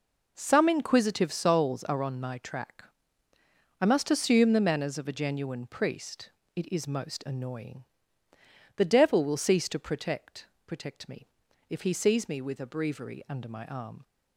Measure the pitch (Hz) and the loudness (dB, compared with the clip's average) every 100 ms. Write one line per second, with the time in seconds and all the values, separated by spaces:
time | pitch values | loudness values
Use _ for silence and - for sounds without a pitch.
0 | _ _ _ - - 277 320 320 - 254 | _ _ _ -14 2 4 4 2 4 4
1 | 214 - 165 - 175 165 143 123 - 139 | 4 0 -2 0 2 4 2 -4 -4 -4
2 | 135 127 127 127 - 131 120 - - _ | -4 -6 -8 -8 -10 -10 -10 -16 -20 _
3 | _ _ _ _ _ _ _ _ 196 285 | _ _ _ _ _ _ _ _ 2 2
4 | - 294 - 233 233 220 190 151 143 143 | 2 0 4 6 6 6 4 0 -2 -4
5 | 139 135 147 139 139 123 123 - 180 - | -6 -4 -4 -2 -4 -6 -10 -4 -4 -4
6 | - - - _ _ - 165 175 143 139 | -14 -16 -20 _ _ -10 -4 -6 -4 -6
7 | 156 - - 131 127 123 104 135 - _ | -6 -10 -8 -8 -8 -10 -12 -18 -20 _
8 | _ _ _ _ _ _ _ - 175 233 | _ _ _ _ _ _ _ -2 4 6
9 | 302 196 143 147 - 185 - 156 - 151 | 6 4 2 0 2 2 2 -8 -6 -6
10 | - 143 - - - _ _ 165 147 _ | -4 -8 -8 -20 -20 _ _ -10 -10 _
11 | - 127 _ _ _ _ _ 160 190 170 | -18 -18 _ _ _ _ _ -4 -2 2
12 | 208 226 208 143 131 135 127 156 156 139 | 2 2 -2 -6 -6 -8 -8 -4 -4 -4
13 | 117 123 - 139 113 110 113 131 113 113 | -10 -12 -10 -10 -8 -12 -10 -12 -12 -16
14 | _ _ _ | _ _ _